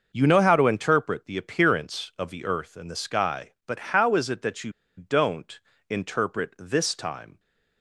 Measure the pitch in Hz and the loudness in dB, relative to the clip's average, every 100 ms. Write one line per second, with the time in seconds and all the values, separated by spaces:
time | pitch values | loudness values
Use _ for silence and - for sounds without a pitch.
0 | _ 117 139 180 190 165 131 107 - 156 | _ 2 6 6 6 6 4 2 2 2
1 | - - - 95 - - 170 90 76 - | 0 -8 -6 -10 -6 2 2 2 -4 -12
2 | - - 87 87 95 85 76 - 85 82 | -12 -8 -8 -6 -6 -6 -6 -16 -12 -10
3 | - 107 92 67 - _ - 120 - 190 | -6 -2 -2 -4 -12 _ -12 -10 -2 2
4 | 240 196 123 120 110 - 117 - _ - | 2 2 -2 -4 -6 -6 -12 -14 _ -20
5 | 90 143 135 82 - - _ _ _ 104 | -2 2 2 -2 -12 -20 _ _ _ -6
6 | 92 - 104 107 90 - 92 143 165 - | -4 -4 -2 -2 -6 -8 -4 -2 -2 -6
7 | 87 67 57 50 _ _ _ _ | -10 -10 -16 _ _ _ _ _